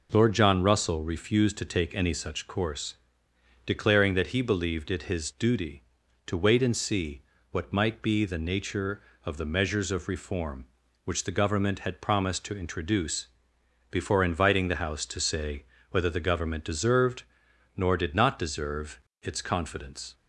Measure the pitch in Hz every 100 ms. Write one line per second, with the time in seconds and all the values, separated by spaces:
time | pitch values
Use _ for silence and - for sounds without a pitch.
0 | _ 107 113 98 104 92 95 107 - 80
1 | 78 85 - 104 104 87 90 92 85 104
2 | 87 80 - 76 - - 87 71 - -
3 | _ _ _ _ _ _ - 98 113 104
4 | 98 92 87 127 120 95 87 80 78 90
5 | - 85 78 _ 113 120 80 71 _ _
6 | _ _ - 90 101 120 127 113 - 104
7 | 80 69 _ _ _ 92 - 98 110 113
8 | 110 107 101 90 82 95 - 104 95 104
9 | _ _ - 80 76 87 98 104 90 95
10 | - 87 - 92 80 67 69 _ _ _
11 | - 85 - 92 101 104 101 95 95 87
12 | - 104 92 90 - 101 85 - 80 104
13 | 78 - - _ _ _ _ _ _ 92
14 | - 101 90 82 98 98 92 82 82 78
15 | - 90 - 80 76 71 - _ _ 98
16 | 87 82 85 85 82 80 - 80 113 127
17 | 127 123 - _ _ _ _ - 92 90
18 | 85 85 127 - 82 76 73 73 76 -
19 | _ _ - - - 90 80 - 69 67
20 | - -